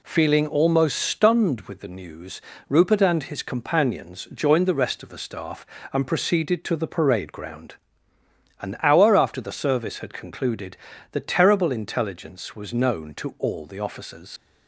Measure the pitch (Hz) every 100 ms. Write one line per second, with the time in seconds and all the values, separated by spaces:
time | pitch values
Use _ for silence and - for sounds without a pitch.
0 | - 175 156 151 151 147 170 165 160 -
1 | - - 214 233 202 117 - 95 90 92
2 | 87 80 92 - - - _ 147 175 208
3 | 190 165 - 143 - 127 - 165 139 85
4 | 85 92 - 123 143 160 185 143 127 -
5 | 92 87 - 87 82 90 - - - 139
6 | 131 156 - 170 151 175 - 160 156 -
7 | 147 113 78 - 80 80 76 - _ _
8 | _ _ _ _ _ _ 98 - 151 156
9 | 214 190 131 - 101 - 143 127 110 -
10 | 104 - 90 - 131 107 95 - - -
11 | - 143 - - 185 202 175 117 104 -
12 | 107 95 - 90 - - 101 120 127 92
13 | 78 - 143 - 123 87 76 95 104 -
14 | - 90 85 - _ _